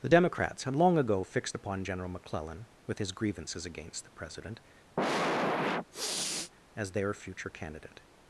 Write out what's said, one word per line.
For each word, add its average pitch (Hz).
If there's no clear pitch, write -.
The 127
Democrats 165
had 131
long 175
ago 107
fixed -
upon 95
General 92
McClellan, 85
with 107
his 98
grievances 92
against 80
the -
President, -
as 101
their 101
future -
candidate. -